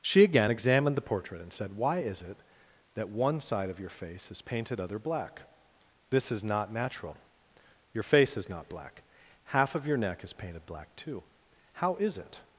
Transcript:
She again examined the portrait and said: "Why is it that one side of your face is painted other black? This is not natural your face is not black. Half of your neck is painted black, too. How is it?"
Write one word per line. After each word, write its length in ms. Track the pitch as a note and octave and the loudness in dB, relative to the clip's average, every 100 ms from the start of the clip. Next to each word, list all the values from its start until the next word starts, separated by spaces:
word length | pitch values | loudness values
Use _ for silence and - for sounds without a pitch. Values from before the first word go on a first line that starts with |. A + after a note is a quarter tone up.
She 220 | - F#3+ | 6 8
again 280 | G3+ D3 G#2+ | 10 8 4
examined 480 | A2+ B2 C3 C#3+ C3+ | 4 6 6 4 0
the 60 | |
portrait 380 | - G2+ - E2+ | -2 -4 -4 -12
and 120 | F2 | -12
said: 200 | - G2 | -8 -8
"Why 260 | G2 C3 F3 | -2 0 0
is 240 | B2 F2+ | -4 -6
it 160 | F2 G2+ _ - - _ _ | -12 -14 _ -20 -20 _ _
that 160 | - G#2 | -8 -6
one 300 | G#2+ C3 D#3 | 0 0 0
side 300 | - G#2 F#2+ | -2 -2 -2
of 100 | F2+ | -6
your 100 | F#2 | -12
face 400 | - E2+ F2+ - | -10 -12 -12 -12
is 120 | G2 | -14
painted 380 | - A#2 A2+ A#2 | -6 -6 -4 -6
other 200 | F2+ G#2 | -6 -6
black? 420 | D#3 D#3+ F#2 - - _ _ _ _ _ _ | -4 -4 -6 -12 -20 _ _ _ _ _ _
This 200 | C3 - | 0 0
is 120 | A2 | -4
not 280 | G#2+ G#2 G2+ | 0 -2 -2
natural 460 | A2+ B2+ - D#2+ D2+ _ _ _ - - _ _ | -4 -6 -6 -12 -14 _ _ _ -20 -20 _ _
your 100 | A2+ | -6
face 340 | - D3 C3 - | 4 6 6 2
is 100 | F#2+ | -6
not 220 | F2 - | -10 -10
black. 320 | D#2 C#2 - _ - - - - | -12 -12 -20 _ -20 -20 -20 0
Half 280 | C#3 C3+ | 2 2
of 140 | D#3+ C#3+ | 0 -2
your 100 | C#3 | 0
neck 260 | G2+ F2 | 0 -4
is 80 | F#2+ | -10
painted 360 | - F#2 E2 - | -10 -10 -12 -12
black, 280 | D#2+ D#2 - | -12 -12 -14
too. 280 | - A2+ - _ _ _ _ | -10 -10 -12 _ _ _ _
How 220 | - F3+ | -4 -2
is 220 | F#3 G#3 A#2 | 0 -2 -4
it?" 240 | E2 - - | -12 -18 -20